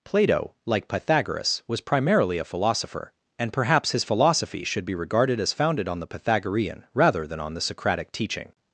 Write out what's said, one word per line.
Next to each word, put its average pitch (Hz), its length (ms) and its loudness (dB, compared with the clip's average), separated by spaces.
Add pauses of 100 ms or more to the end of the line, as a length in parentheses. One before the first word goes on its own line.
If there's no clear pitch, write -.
Plato, 160 500 2 (120)
like 110 220 0
Pythagoras, 95 800 0
was 117 140 -4
primarily 135 560 2
a 78 60 -2
philosopher, - 680 -2 (260)
and 117 160 -4
perhaps 139 380 2
his 123 120 -2
philosophy 123 600 2
should 95 220 -4
be 95 100 -2
regarded 110 440 0
as 90 140 -2
founded 147 340 -2
on 87 120 -4
the 80 80 -8
Pythagorean 101 760 -2 (100)
rather 113 340 2
than 78 120 -8
on 78 140 -6
the 85 80 -6
Socratic 85 500 -2
teaching. - 400 -6 (220)